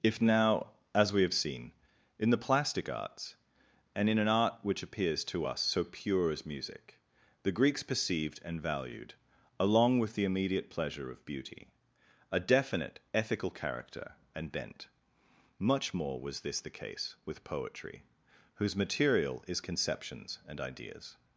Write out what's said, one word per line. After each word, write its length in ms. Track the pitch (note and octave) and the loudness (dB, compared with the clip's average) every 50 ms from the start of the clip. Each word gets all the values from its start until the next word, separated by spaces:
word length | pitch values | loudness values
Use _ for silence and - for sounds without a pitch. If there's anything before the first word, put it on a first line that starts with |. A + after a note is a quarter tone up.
| - | 2
If 160 | A2 G#2+ - | 0 2 4
now, 480 | A2+ A2+ A2 A2 A2 A2 G#2+ - - - - _ _ _ - | 4 4 6 6 6 4 4 2 -2 -8 -14 _ _ _ 4
as 180 | G#2 G#2+ G2 G2+ | 4 4 6 6
we 80 | G2+ | 4
have 120 | F#2 F2 - | 4 4 4
seen, 400 | - - D#2 C2+ B1 A#1+ - - _ _ _ _ _ _ _ _ | -2 -2 -2 -6 -6 -10 -14 -18 _ _ _ _ _ _ _ _
in 140 | - G#2+ A2+ | 0 4 4
the 60 | A#2+ | 4
plastic 520 | A2 - - C3 C#3+ C#3+ - - - - - | 4 4 2 2 2 2 0 -2 -2 -4 -2
arts, 460 | B1 A1 G1+ - - - - - - _ _ _ _ _ _ _ _ _ _ _ _ | -6 -6 -6 -8 -10 -12 -16 -16 -16 _ _ _ _ _ _ _ _ _ _ _ _
and 140 | G2+ G#2 G#2+ | 0 2 4
in 80 | A2 | 4
an 100 | A2 G#2+ | 4 4
art 260 | G#2+ A2 A2+ A#2 G#2 - - - | 4 4 4 4 2 0 -2 -2
which 180 | G2+ F#2+ - | -2 0 0
appears 420 | - - - G#2+ F#2+ E2+ D#2 - - | -2 -10 -4 0 0 0 0 0 -4
to 200 | - - F2 D2+ | -4 -2 -2 -2
us 160 | C2+ B1+ - | -2 -2 -4
so 240 | - - - F#2+ E2+ | -4 -2 0 0 -2
pure 480 | - - - - G#2 G2 F#2 F2 D#2+ | -2 -6 -8 -2 0 2 2 2 0
as 140 | D#2 - - | -2 -4 -6
music, 540 | D#2 D2 C#2 C2 - - - _ - _ _ _ _ _ _ _ _ _ _ _ | -8 -8 -8 -8 -10 -12 -16 _ -20 _ _ _ _ _ _ _ _ _ _ _
the 80 | G2 | -2
Greeks 320 | F2 G2 C3 D3 C#3+ - - | 2 4 4 4 4 0 -6
perceived 560 | - C3 - - - F#2 D#2+ D#2 D2+ - - - | -6 -4 -4 -2 -2 0 0 -2 -2 -6 -8 -8
and 160 | E2 E2+ D#2+ | -8 -8 -4
valued, 540 | D2+ D#2+ D2+ C#2 C2 B1 A1+ A1 A1 - - _ _ _ _ _ _ _ _ _ | -2 -2 -2 -2 -4 -8 -10 -12 -14 -16 -18 _ _ _ _ _ _ _ _ _
along 400 | F#2+ G2+ G#2+ A2+ A#2+ B2 B2+ B2 | 4 6 8 8 8 8 6 4
with 160 | A2+ G#2 - | 2 2 2
the 80 | G#2+ G2+ | 0 2
immediate 460 | F#2+ F#2+ F#2+ F#2+ F#2 F#2+ F#2+ - - | 2 2 2 2 2 0 0 -2 -4
pleasure 420 | - - D#2+ D2 C#2+ C#2+ C2+ B1+ | -4 -2 -2 -2 -4 -6 -8 -10
of 140 | B1+ - _ | -10 -12 _
beauty, 420 | - C#2+ C2+ C2 - - - - - _ _ _ _ _ _ _ _ _ _ _ _ | -8 -8 -8 -8 -10 -14 -16 -18 -20 _ _ _ _ _ _ _ _ _ _ _ _
a 80 | F2 F#2 | -4 -2
definite 640 | F2+ F#2 B2 C3+ C3+ - - F2 C#2 - - - _ _ - | 4 4 4 4 4 0 -2 -2 -4 -4 -8 -16 _ _ -2
ethical 380 | A2 A2 - A#2 - - F2+ | -2 0 0 -4 -2 -2 -6
character 600 | - - - C#2+ B1 B1 - - - - - - - _ _ _ _ | -6 -4 -6 -4 -4 -6 -8 -10 -12 -12 -12 -12 -16 _ _ _ _
and 160 | D#2+ E2 D2+ - | -8 -8 -6 -6
bent, 340 | - A#1 - - - - - _ _ _ _ _ _ _ _ _ _ _ _ _ | -6 -8 -8 -12 -16 -18 -20 _ _ _ _ _ _ _ _ _ _ _ _ _
much 380 | _ F#2+ A2+ C#3 C3+ - - - | _ 2 2 2 2 0 -4 -4
more 240 | F2+ D2+ C#2 C2+ B1 | -4 -4 -4 -4 -6
was 220 | C2 C#2+ C#2 - | -6 -8 -8 -6
this 200 | - D2 C#2 - | -6 -6 -6 -6
the 80 | - - | -8 -10
case 460 | - - - G#1 G1+ - - - - _ _ | -12 -10 -12 -10 -10 -10 -10 -12 -12 _ _
with 180 | - D2+ - _ | -10 -10 -10 _
poetry, 600 | - - C#2+ B1+ G#1+ - - - - - - _ _ _ _ _ _ _ - _ _ _ | -8 -6 -6 -6 -8 -10 -12 -14 -14 -16 -16 _ _ _ _ _ _ _ -20 _ _ _
whose 200 | - G#2 G2+ F2+ | -2 -2 0 2
material 680 | G2 G2 F#2+ - - D3 D3 B2+ F#2+ D2+ C2+ B1+ B1+ - | 0 0 0 2 2 4 4 4 4 2 0 -4 -8 -6
is 120 | - F2 - | -6 -6 -6
conceptions 760 | - - F2 - - - D2 - - - C#2 - - - - - - | -4 -6 -4 -2 -2 -2 -2 -4 -6 -12 -12 -12 -12 -14 -16 -16 -14
and 140 | - D2 C#2+ | -14 -10 -8
ideas. 560 | C2+ C2 C2 B1 A#1 G1+ - - - - - _ _ _ _ | -8 -8 -8 -10 -12 -12 -12 -14 -16 -18 -20 _ _ _ _